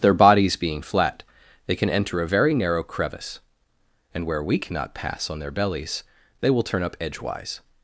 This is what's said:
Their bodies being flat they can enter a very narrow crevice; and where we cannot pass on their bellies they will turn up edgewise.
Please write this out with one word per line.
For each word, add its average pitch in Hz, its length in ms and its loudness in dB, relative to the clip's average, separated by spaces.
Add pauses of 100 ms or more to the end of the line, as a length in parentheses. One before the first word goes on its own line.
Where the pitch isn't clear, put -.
Their 101 120 6
bodies 101 420 8
being 78 260 -4
flat - 440 -2 (440)
they 95 80 0
can 101 140 -2
enter 92 320 -2
a 85 60 -2
very 110 300 2
narrow 87 300 0
crevice; - 560 -8 (720)
and 87 140 -4
where 78 160 -2
we 90 160 0
cannot 76 340 -6
pass - 360 -8
on 78 100 -8
their 73 120 -8
bellies 85 520 -4 (380)
they 123 100 2
will 120 120 2
turn 95 200 -2
up 87 180 -6
edgewise. - 600 -8 (220)